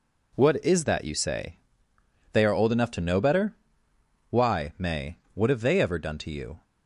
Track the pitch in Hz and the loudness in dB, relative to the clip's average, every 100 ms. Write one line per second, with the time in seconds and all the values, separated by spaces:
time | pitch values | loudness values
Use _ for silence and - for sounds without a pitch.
0 | _ _ _ - 143 143 147 180 123 85 | _ _ _ 2 4 4 2 0 0 -2
1 | 76 73 - 60 - - _ _ _ _ | -2 -4 -4 -4 -8 -16 _ _ _ _
2 | _ _ _ 110 107 95 110 117 117 - | _ _ _ 2 2 4 2 2 0 -2
3 | 85 92 139 175 208 - _ _ _ _ | 0 2 2 2 -2 -6 _ _ _ _
4 | _ _ _ 113 120 92 73 - 90 78 | _ _ _ 0 2 0 -4 -4 -4 -2
5 | 69 - _ - 113 127 120 190 113 85 | -6 -12 _ -2 0 0 0 2 0 -2
6 | 78 78 - 73 62 76 _ _ | -6 -8 -8 -10 -10 -14 _ _